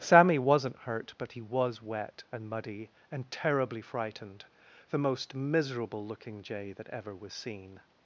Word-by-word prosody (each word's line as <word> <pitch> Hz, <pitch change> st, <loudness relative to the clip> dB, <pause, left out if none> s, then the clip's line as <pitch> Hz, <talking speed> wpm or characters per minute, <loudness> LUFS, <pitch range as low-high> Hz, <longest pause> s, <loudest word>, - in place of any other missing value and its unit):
Sammy 170 Hz, -3 st, +11 dB
wasn't 135 Hz, -1 st, +5 dB
hurt, 115 Hz, -2 st, -5 dB
but 125 Hz, -, -7 dB
he 120 Hz, -, -10 dB
was 120 Hz, 0 st, 0 dB
wet 110 Hz, -1 st, -6 dB
and 110 Hz, -4 st, -8 dB
muddy 110 Hz, -1 st, -7 dB, 0.2 s
and 130 Hz, -4 st, -7 dB
terribly 130 Hz, -7 st, +1 dB
frightened, 110 Hz, -4 st, -7 dB, 0.4 s
the -, -, +1 dB
most 135 Hz, -2 st, 0 dB
miserable 135 Hz, -7 st, 0 dB
looking 105 Hz, 0 st, -10 dB
Jay 100 Hz, 0 st, -7 dB
that 110 Hz, +3 st, -13 dB
ever 110 Hz, -5 st, -8 dB
was 95 Hz, -1 st, -12 dB
seen. 95 Hz, -4 st, -10 dB
115 Hz, 155 wpm, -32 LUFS, 105-130 Hz, 0.4 s, Sammy